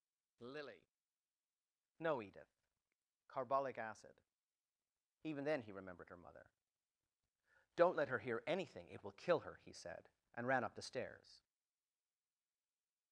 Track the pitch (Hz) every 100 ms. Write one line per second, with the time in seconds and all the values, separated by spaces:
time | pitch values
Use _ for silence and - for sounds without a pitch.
0 | _ _ _ _ 120 147 139 92 _ _
1 | _ _ _ _ _ _ _ _ _ _
2 | 165 139 98 85 - _ _ _ _ _
3 | _ _ - 139 120 135 135 120 113 104
4 | - - _ _ _ _ _ _ _ _
5 | _ _ 160 143 143 151 107 95 95 87
6 | 82 90 82 - - _ _ _ _ _
7 | _ _ _ _ _ - _ - 175 175
8 | 135 123 120 113 - 180 151 92 85 98
9 | 101 - - 160 87 78 - - 87 82
10 | - _ _ - 123 131 110 - - 131
11 | 98 - - - _ _ _ _ _ _
12 | _ _ _ _ _ _ _ _ _ _
13 | _